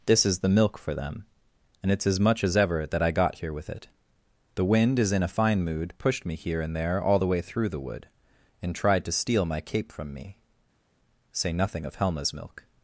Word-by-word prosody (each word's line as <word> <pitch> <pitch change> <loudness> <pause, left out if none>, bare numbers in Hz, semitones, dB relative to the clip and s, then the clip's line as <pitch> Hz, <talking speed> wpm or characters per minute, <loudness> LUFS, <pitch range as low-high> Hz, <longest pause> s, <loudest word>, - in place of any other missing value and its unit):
"This 110 -1 +7
is 95 -2 +2
the 95 - +1
milk 105 +1 +4
for - - -5
them, 70 +4 -8 0.6
and 95 - +2
it's 100 0 0
as 95 -1 +2
much 115 +2 +3
as 95 0 +2
ever 85 -6 +2
that 85 +1 -1
I 85 - +3
got 90 +2 +1
here 80 -2 -6
with 75 - -10
it. - - -11 0.7
The 90 - 0
wind 110 +6 +4
is 110 -5 +3
in 100 -2 +2
a - - 0
fine 110 0 +1
mood 80 +1 -5
pushed 130 0 -1
me 85 -3 -4
here 80 +1 -4
and 80 0 -4
there 85 +4 -1
all 100 0 +4
the 95 -1 0
way 90 -1 +1
through 115 +3 -3
the 75 -7 -7
wood, 65 - -10 0.5
and 90 -1 -4
tried 95 -1 +2
to 85 - -5
steal 105 0 +2
my 80 -2 -3
cape - - -5
from 75 -1 -10
me, 85 +9 -14 0.9
say 90 - -1
nothing 85 -2 -2
of 65 - -9
Helma's 85 -7 0
milk! - - -14
90 Hz, 230 wpm, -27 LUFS, 80-100 Hz, 0.9 s, This